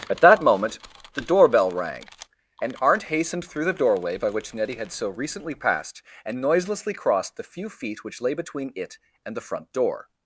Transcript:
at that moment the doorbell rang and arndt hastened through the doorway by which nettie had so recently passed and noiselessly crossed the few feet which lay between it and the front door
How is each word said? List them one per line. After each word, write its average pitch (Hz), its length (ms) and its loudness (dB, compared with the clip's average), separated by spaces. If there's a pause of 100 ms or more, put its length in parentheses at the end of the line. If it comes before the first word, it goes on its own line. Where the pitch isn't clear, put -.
at - 120 -2
that 185 200 10
moment 107 380 2 (340)
the 139 80 -8
doorbell 123 500 6
rang 80 320 -6 (580)
and 123 180 -6
arndt 165 240 2
hastened 170 400 -4
through 151 220 -6
the 180 80 0
doorway 95 440 0
by 107 120 -2
which 107 240 -6
nettie 110 220 -4
had 110 160 -10
so 107 180 -6
recently 139 460 -8
passed - 480 -2 (200)
and 123 160 -6
noiselessly 180 540 0
crossed 101 440 0
the 110 60 -12
few 202 260 -12
feet 107 340 -10
which 104 180 -12
lay 127 120 -2
between 143 420 -8
it 90 220 -10 (280)
and 107 100 -10
the - 60 -6
front - 320 -10
door 117 380 -2 (140)